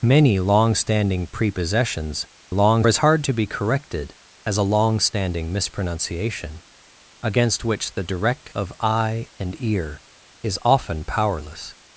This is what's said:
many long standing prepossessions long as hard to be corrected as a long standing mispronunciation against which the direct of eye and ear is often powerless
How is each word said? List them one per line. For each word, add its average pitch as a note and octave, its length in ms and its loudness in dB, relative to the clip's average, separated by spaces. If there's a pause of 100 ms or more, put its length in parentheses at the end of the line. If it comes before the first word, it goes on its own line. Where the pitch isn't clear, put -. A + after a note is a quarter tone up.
many B2 360 6
long G#2 340 4
standing G2 540 0
prepossessions F2+ 960 -2 (240)
long G#2+ 380 4
as A2+ 120 4
hard D#3 280 2
to C3 100 0
be A2 100 0
corrected G2+ 680 -4 (320)
as G2 100 -2
a G#2 60 2
long G#2+ 360 2
standing F2 540 -2
mispronunciation F2 1080 -4 (580)
against A#2 440 0
which A2 280 -2
the G2 100 -4
direct F#2+ 520 -4
of G2+ 260 -4
eye A2 600 -2
and F#2 200 -4
ear F2+ 440 -2 (400)
is G#2 200 -4
often A#2+ 400 2
powerless D#2+ 720 -4 (220)